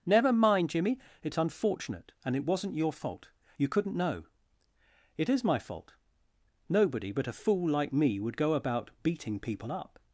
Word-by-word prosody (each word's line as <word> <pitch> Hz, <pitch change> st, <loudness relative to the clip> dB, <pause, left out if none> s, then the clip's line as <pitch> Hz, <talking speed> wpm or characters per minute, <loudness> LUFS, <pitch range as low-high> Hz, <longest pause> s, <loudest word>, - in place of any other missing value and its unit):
"Never 225 Hz, +8 st, +6 dB
mind, 210 Hz, -7 st, +6 dB
Jimmy. 180 Hz, -, +1 dB, 0.2 s
It's 155 Hz, +1 st, -6 dB
unfortunate, 165 Hz, +5 st, -2 dB
and 130 Hz, -1 st, 0 dB
it 140 Hz, +1 st, -2 dB
wasn't 185 Hz, +3 st, -1 dB
your 155 Hz, 0 st, +1 dB
fault. -, -, -9 dB, 0.3 s
You 140 Hz, -, +2 dB
couldn't 200 Hz, +6 st, 0 dB
know." 165 Hz, -, -1 dB, 0.9 s
"It 160 Hz, -, 0 dB
is 265 Hz, -1 st, +3 dB
my 220 Hz, -, +3 dB
fault. -, -, -12 dB, 0.7 s
Nobody 130 Hz, -, +2 dB
but 130 Hz, +5 st, -2 dB
a 120 Hz, -, -4 dB
fool 185 Hz, -6 st, +1 dB
like 145 Hz, -1 st, 0 dB
me 140 Hz, -8 st, +3 dB
would 115 Hz, +3 st, -4 dB
go 155 Hz, +1 st, +3 dB
about 120 Hz, -6 st, -2 dB
beating 155 Hz, -11 st, -2 dB
people 110 Hz, -2 st, -6 dB
up. -, -, -8 dB
160 Hz, 170 wpm, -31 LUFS, 135-200 Hz, 0.9 s, Never